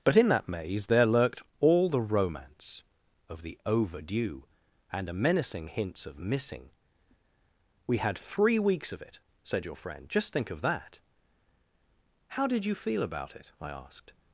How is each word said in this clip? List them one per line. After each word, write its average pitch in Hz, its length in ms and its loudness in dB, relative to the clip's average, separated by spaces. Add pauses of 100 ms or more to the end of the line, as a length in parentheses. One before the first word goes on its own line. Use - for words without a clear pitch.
But 147 140 6
in 233 120 8
that 127 180 2
maze 90 400 -4
there 117 180 8
lurked 120 380 4 (160)
all 175 300 6
the 135 100 0
romance 95 840 -2 (440)
of 80 140 -14
the 82 240 -12
"overdue" 95 760 -2 (480)
and 92 180 -6
a 85 40 -6
menacing 110 540 -2
hints - 380 -6
of 71 120 -14
"missing." 87 520 -6 (1160)
"We 120 120 0
had 101 200 0
three 220 400 2
weeks 202 340 0
of 87 100 -10
it," - 180 -18 (240)
said 90 220 -2
your 80 100 -8
friend, 71 320 -12
"just - 240 -2
think 127 180 -2
of 80 120 -8
that!" - 380 -6 (1300)
"How 277 200 -2
did 233 160 0
you 208 100 -2
feel 220 280 -2
about - 340 -6
it?" - 240 -20
I 73 100 -8
asked. 67 420 -14 (220)